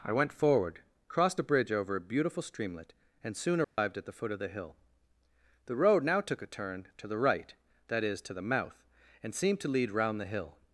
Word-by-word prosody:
I - - -4
went 145 +2 +3
forward, 140 - +3 0.3
crossed 180 +1 +3
a - - +1
bridge 130 -7 +3
over 100 -2 0
a 90 -1 -7
beautiful 170 +3 +1
streamlet, 90 - -8 0.3
and 110 -2 -7
soon 175 -1 +1
arrived 105 - 0
at - - -8
the - - -11
foot 115 -2 -5
of 100 - -5
the 100 - -3
hill. 95 0 -10 0.9
The 120 - -5
road 190 - +7
now 185 +6 +4
took 145 -8 -4
a - - -10
turn 95 -2 -8
to 105 - -12
the 105 0 -4
right, - - +2 0.3
that 115 -1 0
is, 100 -3 -1
to - - -10
the - - -8
mouth, 65 - -2 0.4
and 110 -1 -8
seemed 195 - +2
to 160 - -3
lead 130 -5 +1
round 110 0 +1
the 100 - -5
hill. 90 -8 -7
110 Hz, 225 wpm, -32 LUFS, 100-150 Hz, 0.9 s, road